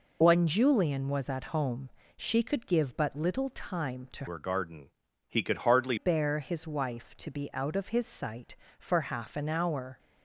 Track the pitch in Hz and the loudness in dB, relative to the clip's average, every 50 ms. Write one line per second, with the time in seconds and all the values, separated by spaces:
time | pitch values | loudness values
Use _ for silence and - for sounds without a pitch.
0 | _ _ _ _ 160 170 170 175 175 160 151 202 247 285 285 226 175 147 139 139 | _ _ _ _ 6 6 8 6 4 2 4 4 4 6 6 4 4 2 0 -2
1 | 135 135 143 139 135 - 135 131 - - - 156 147 131 120 123 135 131 - _ | -2 0 -2 -2 -2 -2 -6 -6 -6 -2 0 0 0 0 -2 -4 -8 -12 -16 _
2 | _ _ _ - - - - 226 226 - 302 233 - - 180 160 143 131 - - | _ _ _ -10 -4 2 2 2 2 2 -4 -4 0 2 2 2 2 0 -2 -2
3 | 151 143 - 147 156 180 180 262 269 269 _ - - - 190 175 156 135 127 127 | -2 -2 -2 0 -2 0 0 0 -4 -4 _ -8 -8 -6 -4 -2 -2 -2 -4 -6
4 | 127 120 - - 139 87 85 78 73 92 92 95 92 82 82 76 69 - _ _ | -10 -12 -10 -10 -8 -8 -8 -6 -4 -2 0 0 -2 -4 -8 -16 -16 -18 _ _
5 | _ _ _ _ _ _ - 117 98 - 101 - - 123 120 127 123 127 123 104 | _ _ _ _ _ _ -2 -2 2 2 -2 2 6 6 6 6 6 2 -2 0
6 | _ 180 165 156 151 147 147 151 143 - 175 156 - 160 151 147 135 127 120 117 | _ 2 2 2 0 0 -2 -2 -4 -4 -6 -6 -6 -6 -4 -2 -2 -2 -4 -8
7 | - - - - - 156 135 147 143 - - 131 135 147 151 196 190 - 220 240 | -12 -16 -16 -10 -10 -8 -6 -6 -8 -6 -4 -4 -4 -2 -2 -4 -4 0 -2 -2
8 | 233 - - - - 113 110 123 120 - - - - - - _ - - 185 165 | -2 -2 -8 -8 -8 -8 -8 -10 -14 -16 -18 -18 -20 -20 -20 _ -4 0 0 0
9 | 143 - 143 120 110 - - 151 147 151 156 165 175 175 156 139 127 131 131 _ | 0 -2 -6 -6 -6 -6 -6 -6 -4 -2 -2 0 0 0 -2 -2 -6 -8 -14 _
10 | _ _ _ _ | _ _ _ _